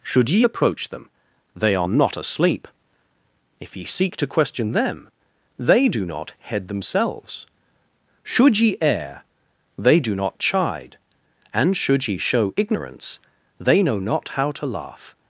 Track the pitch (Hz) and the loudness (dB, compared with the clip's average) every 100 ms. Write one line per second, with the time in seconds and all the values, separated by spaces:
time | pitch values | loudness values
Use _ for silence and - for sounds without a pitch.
0 | - 131 117 196 226 - 123 85 - - | 2 2 4 2 2 2 0 0 -10 -12
1 | - _ _ _ _ 87 107 95 87 120 | -16 _ _ _ _ -2 2 2 2 2
2 | 131 - - - 170 123 - _ _ _ | 2 0 -8 0 0 0 -8 _ _ _
3 | _ _ _ _ _ _ 95 95 85 - | _ _ _ _ _ _ -16 -10 -8 -2
4 | 190 - 139 - 143 - 107 151 254 80 | -2 -2 -2 0 0 -2 -2 0 -2 -6
5 | - _ _ _ _ - 127 208 269 123 | -14 _ _ _ _ -4 2 4 4 0
6 | 90 76 78 - - 107 92 101 - 190 | -4 -6 -8 -14 -6 -6 -4 -6 -2 0
7 | 220 87 - - - _ _ _ _ _ | 0 -4 -14 -18 -18 _ _ _ _ _
8 | _ _ - - 269 208 226 180 156 98 | _ _ -4 4 4 6 0 2 0 0
9 | 69 69 _ _ _ _ _ - 110 165 | -4 -12 _ _ _ _ _ 0 4 4
10 | 117 98 98 _ - 190 151 78 65 - | 2 -2 -2 _ -2 0 -2 -4 -12 -20
11 | _ _ _ _ _ 107 151 196 - 139 | _ _ _ _ _ 0 2 0 2 0
12 | 127 90 - 123 101 - 214 82 67 65 | 0 -4 0 0 2 0 -2 -2 -4 -12
13 | - - _ _ _ _ 90 175 175 104 | -14 -14 _ _ _ _ 2 4 2 0
14 | 95 151 - - 147 143 139 95 69 - | -2 -4 -4 -4 -4 -4 -6 -6 -8 -14
15 | - _ | -20 _